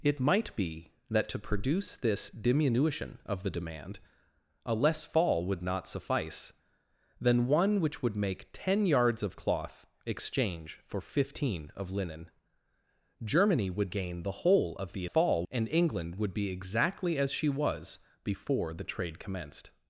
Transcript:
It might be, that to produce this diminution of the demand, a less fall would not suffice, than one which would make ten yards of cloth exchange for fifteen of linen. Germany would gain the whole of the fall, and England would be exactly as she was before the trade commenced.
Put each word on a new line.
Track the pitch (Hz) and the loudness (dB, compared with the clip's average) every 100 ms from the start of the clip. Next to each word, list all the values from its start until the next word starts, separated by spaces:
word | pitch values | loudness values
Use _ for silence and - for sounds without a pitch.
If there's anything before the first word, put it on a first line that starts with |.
It | 147 143 | 0 2
might | 131 202 220 | 2 2 0
be, | - 87 80 - _ _ | -2 -2 -4 -14 _ _
that | 110 - | 0 0
to | 104 | -6
produce | - 101 117 180 - - | 0 0 2 0 -2 -2
this | 113 101 - | 0 0 -4
diminution | 117 113 139 147 117 156 - 65 - | -2 2 4 4 4 2 0 -8 -10
of | - 95 | -4 -2
the | 95 | -2
demand, | 82 82 78 82 - - _ _ _ _ _ | -2 -6 -8 -10 -12 -14 _ _ _ _ _
a | - | -4
less | 113 143 160 | 2 2 2
fall | - 156 170 85 | 0 2 4 2
would | 90 92 | 2 0
not | 90 92 - | 0 -2 -4
suffice, | - - 131 80 - - _ _ _ _ _ _ _ | -8 -2 -2 -2 -6 -10 _ _ _ _ _ _ _
than | 123 120 123 | 2 4 4
one | 151 196 208 | 4 4 2
which | 156 - | 0 0
would | 120 | -2
make | 104 101 95 - | 0 -2 -2 -10
ten | - - 202 | -6 0 2
yards | 196 135 120 117 | 4 4 4 2
of | 101 | -4
cloth | - - 85 78 - - _ | -2 0 0 -2 -12 -20 _
exchange | - 107 - - 110 82 80 - | -6 -4 -2 0 0 -2 -10 -16
for | _ 101 | _ -6
fifteen | - - 135 - 139 87 73 | -2 0 0 -2 -2 -2 -6
of | - 92 | -8 -4
linen. | 98 87 78 82 _ _ _ _ _ _ _ _ _ | -2 -4 -8 -14 _ _ _ _ _ _ _ _ _
Germany | 110 147 208 147 95 | 0 4 4 4 2
would | 90 98 | 0 0
gain | 101 90 87 | -2 -4 -4
the | 90 - | -6 0
whole | 175 190 90 - | 4 6 4 -4
of | 95 | -6
the | 98 90 | -4 0
fall, | 160 170 87 87 | 2 4 2 0
and | 123 113 | -2 2
England | 160 175 104 82 90 | 2 2 0 -4 -2
would | 104 | -2
be | 104 101 | 0 -2
exactly | 92 92 110 156 - 175 147 | -4 -2 0 0 -2 -2 0
as | 139 | 0
she | - 151 | 0 0
was | 135 143 80 78 - _ _ | 0 -2 -2 -8 -12 _ _
before | - 95 - 131 82 | -4 -4 0 0 0
the | 82 90 | -4 -6
trade | - 87 80 | -4 -4 -6
commenced. | - 95 73 - - _ | -6 -6 -6 -12 -16 _